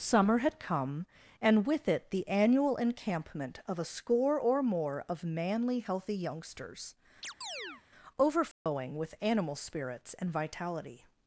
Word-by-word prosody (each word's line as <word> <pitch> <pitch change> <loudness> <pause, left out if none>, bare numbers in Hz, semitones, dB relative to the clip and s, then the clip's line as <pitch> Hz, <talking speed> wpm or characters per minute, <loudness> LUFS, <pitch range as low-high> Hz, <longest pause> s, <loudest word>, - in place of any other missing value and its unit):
Summer 225 0 +6
had 310 +5 +1
come 140 +5 -3 0.3
and 220 -1 +7
with 310 +3 0
it - - +1
the 190 -2 -2
annual 245 +7 +5
encampment 180 - -3
of 190 - -4
a 170 - -3
score 260 - +2
or 270 +3 +3
more 160 - -1
of 175 -2 -5
manly, 200 +10 0
healthy 195 -2 -3
youngsters, 165 -3 -8 1.2
overflowing 160 - +1
with 160 +1 -5
animal 205 -9 +1
spirits 130 -5 -7
and 180 -1 -4
vitality. 155 -4 -5
190 Hz, 130 wpm, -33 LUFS, 160-240 Hz, 1.2 s, and